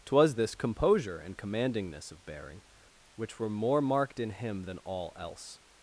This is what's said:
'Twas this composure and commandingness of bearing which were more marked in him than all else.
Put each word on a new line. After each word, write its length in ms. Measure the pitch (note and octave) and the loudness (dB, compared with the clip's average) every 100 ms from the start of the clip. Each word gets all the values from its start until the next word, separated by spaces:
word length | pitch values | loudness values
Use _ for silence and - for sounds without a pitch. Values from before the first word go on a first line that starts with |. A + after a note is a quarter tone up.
'Twas 300 | - C#3 D#3+ | 6 6 6
this 200 | A#2 A2 | 6 0
composure 600 | - A#2+ G#2+ E3 G#3 G#2+ E2 | 0 -4 2 4 4 2 -8
and 180 | F2 F#2+ | -10 -8
commandingness 720 | G2+ G#2+ B2+ A2+ F#2 D2 - | -4 0 0 0 -4 -8 -14
of 140 | D#2 | -16
bearing 380 | - D2+ D2 E2 - - - - - - | -12 -12 -12 -16 -20 -20 -20 -20 -20 -8
which 180 | A2+ - | -8 -4
were 120 | A2 | -4
more 320 | G#2+ A2+ D3 | 0 2 4
marked 360 | C#3 C3+ C#3 - | 4 2 0 -2
in 140 | A2 | -6
him 320 | F#2+ A#2 G2 | -4 -6 -4
than 160 | F#2 F2+ | -6 -10
all 320 | - F#2 E2+ - | -6 -6 -6 -8
else. 420 | F2 D2+ - - - - | -10 -10 -16 -18 -20 -20